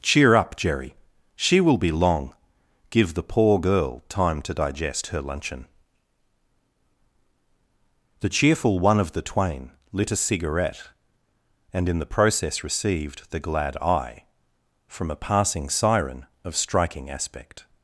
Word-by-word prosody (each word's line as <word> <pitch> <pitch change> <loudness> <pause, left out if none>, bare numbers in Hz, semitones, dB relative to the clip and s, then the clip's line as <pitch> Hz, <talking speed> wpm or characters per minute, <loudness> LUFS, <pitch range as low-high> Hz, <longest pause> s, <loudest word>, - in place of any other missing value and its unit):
"Cheer 135 -7 +7
up, 110 - +3
Jerry; 65 -2 -3 0.4
she 180 +1 +5
will 160 -8 +5
be 85 -5 0
long. 80 -4 +1 0.5
Give 110 -8 +3
the 85 - -4
poor 105 +2 +4
girl 90 -10 0
time 90 -6 0
to - - -6
digest - - -3
her - - -5
luncheon." 70 -2 -9 2.5
The - - -2
cheerful 135 - +3
one 105 +3 +5
of 90 -6 -2
the - - -4
twain 75 -10 -3 0.2
lit - - -2
a - - 0
cigarette; 85 +2 -1 0.8
and 90 -1 -2
in 85 -2 -1
the 75 - -6
process 110 0 +1
received 80 -8 -3
the - - -6
glad 75 -3 -3
eye - - -2 0.6
from 80 - -7
a 75 - -5
passing 100 -8 0
siren 65 -2 +1 0.2
of - - -9
striking 65 - -1
aspect. 70 - -9
85 Hz, 135 wpm, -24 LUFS, 75-105 Hz, 2.5 s, Cheer